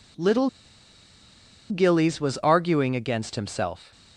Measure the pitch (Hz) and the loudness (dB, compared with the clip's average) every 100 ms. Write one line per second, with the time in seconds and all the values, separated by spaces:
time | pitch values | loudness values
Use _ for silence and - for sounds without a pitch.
0 | _ - 180 220 262 _ _ _ _ _ | _ -2 0 2 0 _ _ _ _ _
1 | _ - - - - _ - 180 185 170 | _ -20 -20 -20 -20 _ -12 0 2 4
2 | 160 151 143 120 151 170 170 151 131 127 | 2 0 -4 0 2 2 2 0 0 -2
3 | 117 113 110 - 101 - 92 85 - _ | -4 -4 -4 -8 -8 -4 -6 -6 -18 _
4 | - | -20